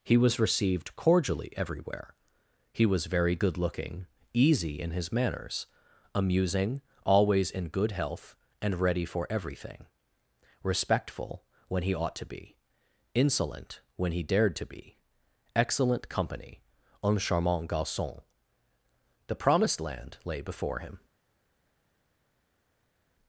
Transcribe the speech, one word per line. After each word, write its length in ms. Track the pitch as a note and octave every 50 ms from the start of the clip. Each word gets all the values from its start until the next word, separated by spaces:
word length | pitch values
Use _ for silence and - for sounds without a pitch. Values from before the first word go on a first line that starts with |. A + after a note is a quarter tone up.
| _
He 140 | - A#2+
was 220 | A#2+ B2 B2 - -
received 560 | A2+ G2 - - G#2 F#2+ F#2 F2 - - -
cordially 560 | - - D#3+ F3 F3+ C#3 - E2 D2 D2+ - -
everywhere: 600 | - F#2 F2 E2 - - - - - - - _ _ _ _ _ _ _ _ _ _ _ _
he 140 | _ - A#2
was 280 | G2+ G2 F2 - D#2+ F2+
very 220 | F2 F2 F2 F2+
good 220 | E2+ - F#2+ D#2+
looking, 500 | F2 F2 E2+ - - D#2+ D#2+ E2 F2+ F2+ _ _ _ _ _ -
easy 460 | A#2 B2+ D#3+ D#3 A2 E2+ D#2 D2 E2
in 120 | F2 E2+
his 200 | E2 F2+ E2+ -
manners, 560 | A2 A#2+ B2 G#2 - - A1 - - - - _ _ _ _ _ _ _ _ _ _
amusing, 680 | G2+ G2 F#2 F2+ F#2 F#2+ F2 E2+ F#2+ F#2+ G#2+ C3 C#3 _ _ _ _ _
always 480 | - G2 G2+ G#2 G#2 G2+ G2 F#2+ -
in 160 | - F#2+ F2
good 240 | D#2+ - F#2+ G2+ A2+
health, 440 | G2+ F#2 D#2 C#2+ - - - - - _ _ _ _ _
and 200 | - G#2 F#2+ F2
ready 220 | F#2 F2+ F2 F2+ E2+
for 240 | - - F2 - -
everything; 580 | G#2+ A2 G2 D2+ - - - - - - - _ _ _ _ _ _ _ _ _ _ _ _ _ _ _ -
respectful, 800 | F#2+ F2+ - - - A2 B2+ - - - - B1 G#1+ - - _ _ _ _ _
when 160 | _ F#2 F#2 E2+
he 120 | F#2+ F2+
ought 200 | D#2 E2 - -
to 80 | - F2+
be; 300 | - - - - - _ _ _ _ _ _ _ _ _ _ _ _ _
insolent, 680 | A#2+ C3+ D3 - - E2+ C#2+ A#1 - - _ - - _ _ _
when 160 | - F2+ F2 E2
he 100 | F2 D#2+
dared 320 | - G2 G2+ A2 G2+ -
to 100 | - -
be; 340 | - - A1 - - _ _ _ _ _ _ _ _ _ _ _ _ _
excellent 540 | A#2 A#2+ - - - C3 B2 B2 A#2 -
company, 540 | - - - F2+ - - - - - - - _ _ _ _ _ _ _ _ -
un 140 | G2+ G#2+
charmant 500 | G2+ - - F#2+ F2 F2 F2 F2 E2 E2
garçon. 540 | E2 E2+ D#2 D#2+ - - - E2+ C2 - - - _ _ _ _ _ _ _ _ _ _ _ _ _ _ _ _ _ _ _ _
The 80 | - -
promised 460 | - - C#3 D3+ F3+ G#3+ - - -
land 360 | D#2 D2+ C2+ A#1 B1 C2+ - - -
lay 160 | E2+ D#2 C#2+
before 400 | C#2+ - F2+ - F2 D2 C2 -
him. 200 | - - - - _ _ _ _ _ _ _ _ _ _ _ _ _ _ _ _ _ _ _ _ _ _ _ _ _ _ _ _ _ _ _ _ _ _ _ _ _ _ _ _ _ _ _ _ _